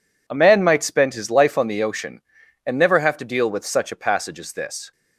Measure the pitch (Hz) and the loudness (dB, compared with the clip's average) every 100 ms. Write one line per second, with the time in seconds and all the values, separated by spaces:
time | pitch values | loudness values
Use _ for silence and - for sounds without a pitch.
0 | _ _ _ 131 170 208 180 156 - - | _ _ _ 4 6 6 4 2 0 0
1 | 135 120 104 120 143 - 113 104 110 - | 0 -2 0 2 4 2 -4 -2 -4 -4
2 | 76 60 _ _ _ _ 117 127 175 180 | -12 -16 _ _ _ _ -8 0 2 2
3 | 156 147 117 123 117 101 - 131 - - | 0 -4 -8 -2 -2 -4 -4 -4 -4 -6
4 | 117 98 - 82 78 - 73 - - _ | -2 -2 -4 -14 -14 -10 -10 -12 -16 _
5 | _ | _